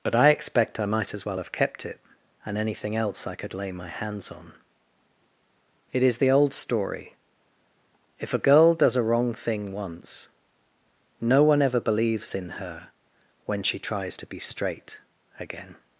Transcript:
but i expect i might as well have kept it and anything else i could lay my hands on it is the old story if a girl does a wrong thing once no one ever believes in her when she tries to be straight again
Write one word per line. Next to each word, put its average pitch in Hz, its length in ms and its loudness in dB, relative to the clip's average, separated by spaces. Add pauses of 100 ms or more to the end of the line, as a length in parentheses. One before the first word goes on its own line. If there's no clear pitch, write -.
but 110 120 0
i 131 140 8
expect 143 500 0
i 107 60 0
might 104 280 -2
as 101 140 -8
well 95 140 -4
have 92 140 -8
kept - 320 -4
it - 160 -10 (460)
and 101 100 -4
anything 107 380 -4
else 110 320 -2
i 95 80 -6
could 101 180 -10
lay 98 200 -6
my 90 160 -8
hands 104 420 -8
on 85 220 -16 (1400)
it 127 100 2
is 127 160 4
the 131 120 4
old 139 240 4
story 92 640 -4 (1040)
if - 140 -6
a 123 60 0
girl 156 360 6
does 131 220 4
a 120 60 2
wrong 117 320 2
thing 104 380 -4
once 85 560 -10 (920)
no 127 220 4
one 151 180 4
ever 123 200 2
believes 110 520 0
in 92 180 -6
her 85 360 -10 (580)
when 104 160 -2
she - 160 -4
tries 98 400 -4
to - 120 -12
be 92 120 -10
straight - 600 -6 (400)
again 90 340 -12 (260)